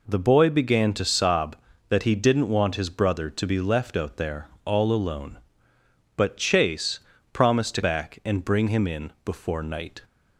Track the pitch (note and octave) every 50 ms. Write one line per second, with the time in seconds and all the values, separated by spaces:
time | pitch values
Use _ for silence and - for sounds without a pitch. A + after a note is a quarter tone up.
0 | _ G#2 G2+ F#2+ F2+ B2+ B2+ D3 D#3+ E3 D3+ D3+ C3 A#2+ A#2+ A2+ A2 G#2+ G#2 -
1 | F#2 - - - F#2+ F2+ F2 E2 D#2 D2+ D2+ _ _ _ - _ _ _ - G2+
2 | - A#2 A2 G2+ G#2 C3 C3 C#3+ C#3 G2 A2 G#2+ G#2 G2 F#2 G2+ F#2+ E2+ E2 -
3 | G#2 F#2 F2 E2 D#2+ D2+ - - G#2 F#2+ G2 F#2 F#2 G2 A2 B2 B2 - - F2
4 | D#2 D2 - - E2 D#2 D2 D2 D2+ - - _ _ - G#2 G#2 G#2+ A2 A2+ A2
5 | G2 F2 D2+ C#2+ C#2 - - - _ _ _ _ _ _ _ _ _ _ _ _
6 | _ _ _ - G#3 G3 - - - - - F#3+ C#3+ F2 D#2+ D#2 - - - -
7 | _ _ _ _ _ _ _ - C3 A#2+ A#2+ A#2 A2 - - G#2 - F2 D#2+ D#2+
8 | D#2 - - - _ A2 G#2 F#2+ F2 - G#2 G#2 A2 G#2 A2 A2+ G2+ F2 E2 D2+
9 | D2+ D#2 _ _ _ - F2 - - - E2 D#2+ D#2 D#2 D#2 D#2 E2 E2+ _ -
10 | - _ _ _ _ _ _